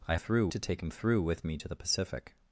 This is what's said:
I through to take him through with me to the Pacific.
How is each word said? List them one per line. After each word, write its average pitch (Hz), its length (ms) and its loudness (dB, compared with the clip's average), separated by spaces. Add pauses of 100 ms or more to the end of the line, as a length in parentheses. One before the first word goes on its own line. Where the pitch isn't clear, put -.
I 82 100 4
through 110 340 2
to - 100 -4
take 87 200 -2
him 82 100 -4
through 110 320 2
with 82 200 0
me 78 140 -2
to - 120 -8
the - 80 -6
Pacific. - 600 -4 (160)